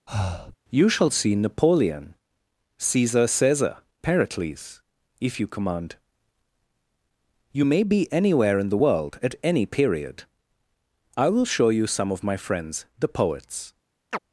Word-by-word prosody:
You - - +5
shall - - +3
see 105 - +2
Napoleon, 105 - +1 0.6
Caesar 120 -1 +2
Caesar, 135 +4 +2 0.2
Pericles, 75 -5 -3 0.4
if 125 0 -3
you 105 - -2
command. 90 -5 -6 1.6
You 145 - +1
may 145 +8 +4
be 200 -5 +1
anywhere 150 - +3
in 100 0 -2
the 100 - +1
world 75 -2 +1
at 125 0 -2
any 165 -8 +1
period. 95 - -2 0.9
I - - +3
will 245 +6 +2
show 115 - +3
you 110 0 +1
some 100 -2 -1
of 95 - -5
my 100 -1 -2
friends, 85 -4 -6
the - - -1
poets. - - -4
110 Hz, 125 wpm, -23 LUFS, 95-145 Hz, 1.6 s, You